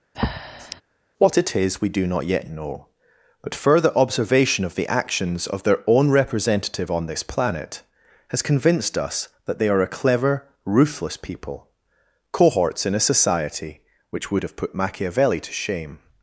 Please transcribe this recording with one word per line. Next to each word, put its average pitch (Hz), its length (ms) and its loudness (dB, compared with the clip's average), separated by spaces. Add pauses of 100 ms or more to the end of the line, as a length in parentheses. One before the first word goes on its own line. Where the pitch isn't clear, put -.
(1160)
What 196 200 4
it - 180 0
is, 95 240 0
we 104 80 0
do 95 180 0
not 87 200 -2
yet 87 240 -2
know, 76 380 -10 (540)
but - 120 -8
further 156 420 4
observation 127 680 2
of 85 80 -8
the - 140 -2
actions 90 580 -2
of - 180 -6
their 101 220 4
own 135 240 6
representative 107 840 0
on 85 140 -2
this 80 180 -6
planet - 580 -4 (460)
has - 140 -4
convinced 147 560 2
us - 320 -6 (160)
that - 120 -4
they 107 120 2
are 98 120 4
a 92 60 2
clever, 135 580 0 (220)
ruthless 107 500 2
people, - 520 -12 (640)
cohorts 104 540 2
in 98 100 0
a 107 40 0
society 80 840 0 (280)
which - 220 -6
would 95 100 2
have - 140 -8
put - 180 -6
Machiavelli 95 680 0
to - 100 -14
shame. 80 480 -8 (240)